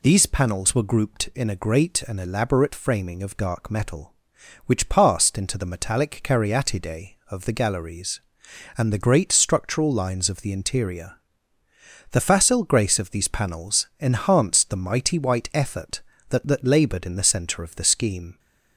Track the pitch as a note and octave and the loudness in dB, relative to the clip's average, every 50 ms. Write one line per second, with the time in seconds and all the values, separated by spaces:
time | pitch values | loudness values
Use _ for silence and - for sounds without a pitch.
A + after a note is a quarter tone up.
0 | - C3 F3+ G3 - - - - C3+ A#2 G#2 F#2+ F#2+ - - B2 G#2+ G2+ A#2 A2 | 6 6 6 6 4 2 2 0 2 0 0 -4 -6 -2 -2 -2 0 2 2 0
1 | G#2+ - _ - - - - B2+ B2 A2 G2+ F#2 - G#2+ A2+ C#3 D#3+ F3 _ - | 0 0 _ -8 -8 -8 -4 -4 -4 -4 -4 -4 -2 2 2 2 2 2 _ -6
2 | - - G#2+ F#2+ F2+ F2+ F#2+ G2+ A#2 C3+ C#3 B2+ C#3+ - - - - C#3 A#2+ G2+ | -6 -6 -8 -6 -6 -4 -2 -4 0 2 2 2 2 2 -2 -6 -2 -2 -2 -2
3 | F#2 F2+ F2 F2+ G2 F#2+ - - G#2 F2+ F2 - - - G#2 A2 G2+ - - D#2 | -2 -6 -8 -8 -8 -10 -6 -4 -4 -4 -4 -6 -8 -6 -4 -4 -4 -4 -8 -12
4 | C#2+ - _ _ _ _ _ _ - - - - - - B2+ - - - - G3 | -14 -16 _ _ _ _ _ _ -20 -20 -20 -16 -2 0 0 0 0 2 6 6
5 | G#3 C#3+ F2+ - - - - G#2+ G2 - - F#2+ F#2+ F2+ F2 - - - A2 B2 | 6 6 6 4 0 0 0 -2 -6 -6 -6 -6 -6 -8 -6 -8 -6 -4 -2 -2
6 | D3+ D3+ - - - - C3+ A#2 G#2+ G2+ G#2+ C3+ C3+ - - F#2+ - E2 D#2+ D#2+ | -2 -2 -4 -12 -2 0 2 2 2 0 0 0 0 -2 -4 -4 -6 -8 -10 -10
7 | F2 - - _ _ _ G2+ F2+ F2+ - A2 - A#2+ G#2+ G2 F2 D#2+ E2 E2+ E2+ | -14 -16 -20 _ _ _ -12 -6 -4 -4 -2 0 -2 -2 -2 -4 -8 -10 -12 -10
8 | F#2 - - - _ _ _ _ - - - - - - - - A2+ A2 G#2+ G2 | -10 -10 -10 -10 _ _ _ _ -20 -20 -20 -20 -20 -12 -4 -2 0 0 0 2
9 | - A#2+ B2+ D#3+ G3 _ - - - - E3 - - - - - D#3 D3+ C3+ G#2 | 4 4 4 4 4 _ 2 2 4 4 2 0 0 -4 -2 0 0 2 0 0
10 | F#2 F#2 F#2+ F#2 F#2 - F#2+ - - G2+ G2 G2 F#2 - - B2+ A2+ F#2 F2+ E2+ | -2 -2 -4 -2 -2 -2 -4 -4 -6 -6 -6 -4 -4 -2 -2 -2 -2 -2 -6 -8
11 | E2 F#2 - _ _ _ _ _ _ _ _ _ _ _ _ _ _ - - - | -12 -14 -18 _ _ _ _ _ _ _ _ _ _ _ _ _ _ -20 -20 -20
12 | _ - - B2 - - F#3+ G3 - - B3+ B3 F#3+ - - C3 G#2+ F#2+ - - | _ 0 0 0 4 4 4 4 6 4 2 2 2 2 2 2 4 2 0 -2
13 | G2 - - G2+ F#2+ - - - G#2+ F#2 E2 E2 E2+ G#2 - - - _ _ _ | -2 -4 -4 -4 -4 -4 -2 -4 -4 -4 -4 -10 -8 -2 -2 -2 -2 _ _ _
14 | D3+ B2+ B2 A2 - - F#3+ E3 A2+ F2 - - - - G#2 F#2 F#2 F2+ G#2 B2+ | 0 0 0 2 4 4 4 4 4 4 2 0 2 0 -2 -6 -2 -2 -2 -2
15 | - - F3+ E3 C3+ B2+ B2 A#2+ - - - D3 C#3 - - F2+ D#2+ _ - - | 0 -2 -2 0 0 0 0 0 -2 -4 -2 -2 -2 -2 -6 -12 -10 _ -14 -14
16 | - - _ _ _ - - B2+ - - C#3+ - - B2+ C#3 D#3 D#3 A#2 - F2+ | -14 -20 _ _ _ -2 -2 -2 0 0 -2 0 2 2 4 4 4 2 0 -6
17 | - F2+ F2 G2 - - - G2 F2 E2 - - E2+ E2 - - - - - - | -6 -6 -4 0 0 0 0 0 -4 -6 -8 -8 -8 -12 -10 -2 0 0 0 2
18 | B2 G#2+ F#2+ F2+ F2 E2+ F#2 _ _ _ _ _ _ _ _ | 0 -4 -4 -6 -12 -14 -18 _ _ _ _ _ _ _ _